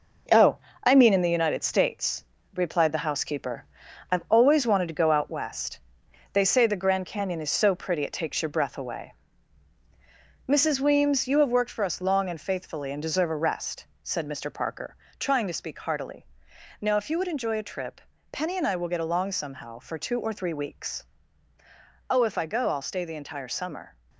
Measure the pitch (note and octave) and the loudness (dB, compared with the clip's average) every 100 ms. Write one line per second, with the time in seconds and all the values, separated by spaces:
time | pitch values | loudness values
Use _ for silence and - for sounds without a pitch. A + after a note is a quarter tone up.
0 | _ _ - A3+ F3+ - - - A#3+ C#4 | _ _ 4 8 8 4 -16 -2 6 8
1 | A#3 G3 F3 E3+ D#3+ C3 - G#3 D3 - | 8 6 2 2 0 0 0 2 2 0
2 | - - _ _ _ - F3 F3+ D#3+ D3 | -6 -6 _ _ _ -4 -2 2 2 2
3 | D#3+ D3 - C#3+ B2+ A#2 - - - - | -2 -4 -4 -6 -4 -8 -12 -20 -20 -20
4 | - F3+ - A3+ B3+ D4+ A#3+ G3 E3+ D#3 | -4 -4 4 6 6 6 4 0 0 0
5 | D#3+ D3+ - D#3+ A#2 - - - - _ | 2 2 0 -6 -8 -8 -12 -12 -20 _
6 | _ - - G3+ F#3+ B3 A3+ G3 F#3+ F#3+ | _ -20 -4 0 2 2 2 2 0 0
7 | F3+ G#3+ G3 E3 D3+ - G#3 F3+ - D#3+ | -2 -6 -4 -4 -4 2 2 2 -2 -2
8 | C#3+ - D#3 - D#3 D#3+ C#3 - B2 A2+ | -2 -4 -6 -4 -2 -2 -2 -4 -8 -8
9 | G#2 - _ _ _ - _ _ _ _ | -12 -20 _ _ _ -20 _ _ _ _
10 | - - - _ - C#4 D#4 C4 C#4+ C#4+ | -20 -20 -20 _ -2 0 2 0 2 2
11 | C#4+ C4+ - C#4+ C#4 B3 A#3+ - F#3+ - | 2 0 0 2 4 2 0 -2 -4 -2
12 | F#3 G3 F#3+ E3 - F#3 - D#3 C#3 C#3+ | 0 0 0 -6 -4 -4 -4 -6 -4 -4
13 | D#3+ D#3+ E3 D#3 D#3 - - - - _ | -2 0 0 0 0 -2 -8 -12 -18 _
14 | - E3+ D3 D3 D3 - A#2 - - - | -6 -4 -4 -6 -8 -4 -6 -4 -12 -12
15 | - _ - C4 G3+ E3 - - - D3+ | -20 _ -2 0 0 -6 -10 -8 -4 -4
16 | C3+ - - - - - - - G#3 G#3 | -4 -10 -18 -20 -20 -20 -20 -6 0 0
17 | - E4 F#4 D4+ A3+ A3 G#3+ - B2+ - | 0 -4 -2 -4 -2 -4 -6 -10 -10 -12
18 | - _ _ - D#4+ F#4 C4+ F#3 E3+ E3+ | -20 _ _ -6 -4 0 0 0 -2 -2
19 | D#3+ E3+ G3 F#3 C#3+ C3+ A#2 A#2 - D#3+ | 0 0 -2 -4 -8 -10 -12 -14 -10 -8
20 | - A#3+ A3 G#3+ F3+ D3 C#3+ - - - | -4 -2 -2 -4 -4 -4 -6 -8 -10 -10
21 | - _ _ _ _ _ _ - - _ | -14 _ _ _ _ _ _ -20 -20 _
22 | _ B3+ A3+ F#3+ D#3+ A3 A#3+ C#3+ - F#3+ | _ 2 2 0 -4 -2 0 -2 -4 -6
23 | E3+ D#3 C#3+ D3 B2+ - F3+ C3 D#2+ _ | -4 -8 -8 -10 -8 -6 -6 -10 -14 _
24 | _ | _